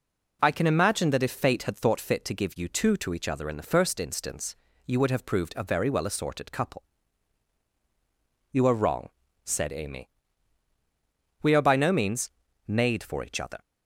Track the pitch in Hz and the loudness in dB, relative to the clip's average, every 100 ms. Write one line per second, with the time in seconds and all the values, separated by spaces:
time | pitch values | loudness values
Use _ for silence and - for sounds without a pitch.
0 | _ _ _ _ 147 - 165 156 190 220 | _ _ _ _ 0 2 2 4 2 2
1 | 165 135 123 - 139 123 - 104 120 104 | 2 2 0 2 2 2 -2 0 0 0
2 | - 120 - 101 95 - 87 - 220 202 | -2 -4 -2 -4 -4 -4 -6 0 2 2
3 | - 85 - 73 76 76 - 165 185 - | -2 -4 -4 -4 -6 -8 2 2 2 -2
4 | 76 - - - - - _ _ - 123 | -6 -6 -8 -8 -12 -12 _ _ -4 0
5 | 135 127 - 101 85 - 101 90 120 110 | 2 0 0 -2 -2 -6 -2 0 2 0
6 | 87 - 71 - - - 123 - _ _ | -2 -4 -6 -8 -10 -6 -6 -8 _ _
7 | _ _ _ _ _ _ _ _ _ _ | _ _ _ _ _ _ _ _ _ _
8 | _ _ _ _ _ 135 127 117 98 64 | _ _ _ _ _ 2 4 4 2 0
9 | - _ _ _ - - 78 73 73 67 | -8 _ _ _ -8 -4 -2 -4 -8 -10
10 | - _ _ _ _ _ _ _ _ _ | -14 _ _ _ _ _ _ _ _ _
11 | _ _ _ _ 151 151 139 135 151 185 | _ _ _ _ 4 6 6 4 4 2
12 | 98 117 - _ _ _ - 107 123 110 | 2 -2 -6 _ _ _ -2 2 2 0
13 | - 71 60 - 62 - _ _ | -4 -8 -6 -8 -8 -12 _ _